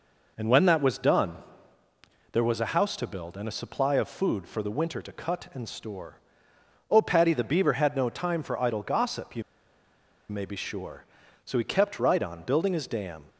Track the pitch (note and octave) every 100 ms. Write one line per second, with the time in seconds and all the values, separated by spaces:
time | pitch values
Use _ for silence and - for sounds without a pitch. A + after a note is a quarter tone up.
0 | _ _ _ - A2 C3 F#3 D#3+ C#3 -
1 | C3 E3+ F#2 E2+ - - - _ _ _
2 | - _ _ A#2 A#2 A2 A2 E3+ G3 -
3 | A2+ G2 E2+ G2 G#2+ - A2+ - C#3 C#3
4 | A2 - F#3+ G#2+ F2+ A2+ G#2 A2+ E3 A#2
5 | F#2+ - - F3 - C3+ A2+ - A2 G2
6 | E2 - _ _ _ _ _ _ _ G#3+
7 | G#3+ E3+ E3+ C3+ A2+ F#3 D#3+ A#2+ D3 C3+
8 | B2 - F3 E3+ D3 A2+ B2 A2 G2+ D#3
9 | A#3+ - - A#2 - _ _ _ _ _
10 | _ _ - G#2 F#2+ G2 - G2 F2+ C#2
11 | - _ - _ - B2 A2+ - - -
12 | B2 F3+ F#2 E2+ E2+ C#3+ F#3+ F3 C3+ A#2
13 | F#2 D#2+ D2+